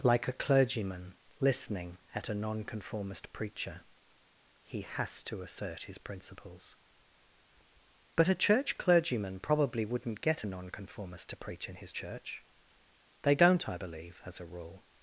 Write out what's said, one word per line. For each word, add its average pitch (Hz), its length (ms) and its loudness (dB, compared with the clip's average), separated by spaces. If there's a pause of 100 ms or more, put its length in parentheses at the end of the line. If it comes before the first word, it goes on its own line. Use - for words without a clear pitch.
Like 123 240 6
a 131 60 -2
clergyman 98 800 2 (240)
listening 95 600 0 (160)
at 107 120 -4
a 110 60 -2
Nonconformist 104 1000 -4
preacher. - 520 -8 (760)
He 107 180 -6
has - 420 -2
to 95 200 -6
assert 90 400 -6
his - 160 -10
principles." - 760 -10 (1400)
"But 165 120 6
a 190 60 6
Church 220 460 2
clergyman 110 600 4
probably 127 460 2
wouldn't 113 360 -2
get 156 220 2
a 110 40 -2
Nonconformist 92 840 -6
to - 60 -8
preach - 320 -8
in 92 60 -10
his - 180 -12
church. - 540 -10 (760)
They 143 140 6
don't, 175 340 6
I 87 80 -4
believe, 85 500 -8
as 90 140 -8
a 87 60 -8
rule." 87 380 -10 (200)